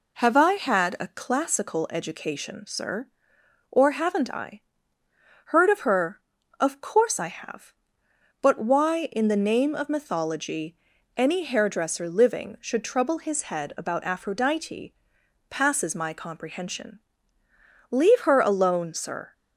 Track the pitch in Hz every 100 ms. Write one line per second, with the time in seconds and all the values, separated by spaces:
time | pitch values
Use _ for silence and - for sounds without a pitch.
0 | _ - 240 262 330 392 269 196 180 -
1 | 185 - - 254 330 - 202 165 160 170
2 | 160 160 160 143 - - - - - 208
3 | 269 _ _ _ _ _ _ - 277 269
4 | 339 381 254 - 110 208 _ _ _ _
5 | _ _ _ _ - 311 370 403 254 190
6 | 170 - _ _ _ _ 277 277 - 427
7 | 453 - 170 - - - - _ _ _
8 | _ _ _ _ 277 - 220 277 311 330
9 | 311 220 214 208 202 226 285 302 285 294
10 | - 170 160 156 - 160 160 _ _ _
11 | _ - 262 359 294 240 208 196 160 -
12 | 170 175 240 - - - - 233 233 254
13 | 254 330 320 302 - 156 147 - 170 175
14 | - 185 - 190 254 320 - - - _
15 | _ _ _ _ _ - 277 277 165 165
16 | 160 160 170 165 160 - 180 - - -
17 | _ _ _ _ _ _ _ _ _ 247
18 | 359 494 - 269 - 196 185 175 170 156
19 | - - - _ _